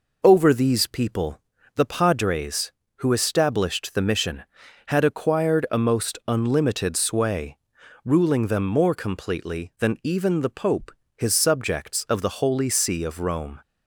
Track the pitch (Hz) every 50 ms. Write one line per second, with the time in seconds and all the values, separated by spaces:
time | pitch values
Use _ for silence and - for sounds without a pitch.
0 | _ _ _ _ - 185 190 180 156 156 135 117 131 131 127 110 - - - -
1 | 120 110 _ 101 82 76 73 _ _ _ _ _ _ _ _ - 143 _ - -
2 | 175 175 165 113 107 98 87 78 73 73 - - - - _ _ _ _ _ _
3 | - 127 123 117 - - - 170 156 151 120 107 95 87 - - - - - 101
4 | 95 101 110 - - 92 71 69 - _ _ - - - - - _ - 147 147
5 | 147 147 - - - 160 156 160 160 160 160 160 147 - - 117 113 117 117 113
6 | - - - - _ - 117 117 117 120 131 156 156 127 107 - 95 90 85 -
7 | - - - 110 113 110 101 82 73 71 73 _ _ _ _ _ - - - -
8 | _ 123 139 175 180 160 147 123 113 101 107 101 98 95 101 139 175 180 160 -
9 | - 107 92 - - - 90 82 - 85 85 85 85 - _ _ 117 110 110 -
10 | - 151 175 190 180 190 180 160 131 123 _ - - 196 135 87 - - - _
11 | _ _ _ _ 123 110 - - - 160 156 135 113 - 87 73 - - - -
12 | - - 117 101 92 98 - - 139 135 131 131 135 127 - - - - 90 82
13 | 82 80 78 85 87 87 85 82 76 73 71 71 _ _ _ _ _